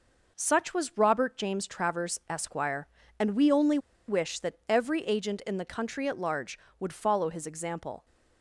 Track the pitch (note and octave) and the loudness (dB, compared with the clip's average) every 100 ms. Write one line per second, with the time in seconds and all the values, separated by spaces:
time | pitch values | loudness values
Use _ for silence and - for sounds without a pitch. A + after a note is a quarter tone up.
0 | _ _ _ - - D#4 - F#4 C#4+ - | _ _ _ -6 2 2 2 -4 -4 2
1 | G#3+ A3 B3+ - G3 G3 - - F3 E3+ | 4 4 0 -2 -4 -4 -6 -2 -2 0
2 | F3 - - E3 - D#3 C#3+ C#3 D3+ _ | -4 -6 -6 -8 -6 -4 -2 -4 -10 _
3 | _ _ G#3 G3+ D4 C#4+ D4+ D4 - _ | _ _ 0 4 6 6 6 2 -2 _
4 | - G3 D#3+ - F3 - - A3+ B3 D#4+ | -2 0 0 -4 -6 -8 2 2 4 -4
5 | - G#3+ G3+ G3+ - G3 F3+ - A3+ - | 0 -2 -2 -6 -4 -6 -6 -6 -6 -4
6 | C#4 - F3 D3+ A#2+ - - _ F#3 - | -6 -4 -4 -4 -6 -14 -20 _ -8 -2
7 | G#3+ G#3 D#3+ E3 D#3 D#3+ E3+ E3+ - - | 0 2 0 -4 -10 -8 -8 -6 -8 -12
8 | _ _ _ _ | _ _ _ _